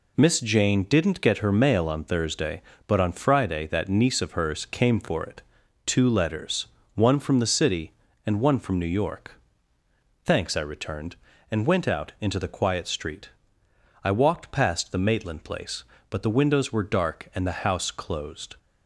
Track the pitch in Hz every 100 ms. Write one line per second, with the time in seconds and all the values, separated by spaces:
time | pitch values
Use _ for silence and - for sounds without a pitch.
0 | _ - 156 - 113 110 101 101 92 147
1 | 185 180 120 101 104 101 143 101 80 78
2 | 76 87 80 - 78 80 - - - 101
3 | 90 - - 139 104 78 78 82 92 98
4 | 127 - 82 - 80 78 - - 123 110
5 | - 80 - - _ _ _ _ - -
6 | 127 107 82 78 - - - _ _ -
7 | 113 139 - 131 113 - 147 87 78 _
8 | _ _ - 104 139 127 - 92 85 95
9 | 98 - - - _ _ _ _ _ _
10 | _ _ - 156 80 - 76 76 - 76
11 | 82 - _ _ _ 107 117 185 - 80
12 | 73 - 107 95 87 - 98 90 - -
13 | 82 76 - _ _ _ _ _ _ _
14 | 98 104 143 170 - - 110 87 - 95
15 | 98 113 98 82 - 87 - - - -
16 | _ 104 113 117 147 143 131 110 101 101
17 | 82 - - 101 90 85 104 90 - -
18 | - 80 73 - - - _ _